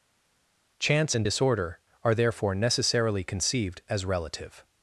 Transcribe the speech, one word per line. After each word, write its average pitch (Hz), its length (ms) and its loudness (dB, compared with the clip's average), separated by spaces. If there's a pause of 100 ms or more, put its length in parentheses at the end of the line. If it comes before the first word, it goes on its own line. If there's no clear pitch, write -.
(760)
Chance 151 380 2
and 110 100 2
disorder 104 600 0 (240)
are 117 100 4
therefore 110 400 2
necessarily 113 720 0
conceived 98 640 -2
as 101 160 -2
relative. 82 600 -6 (180)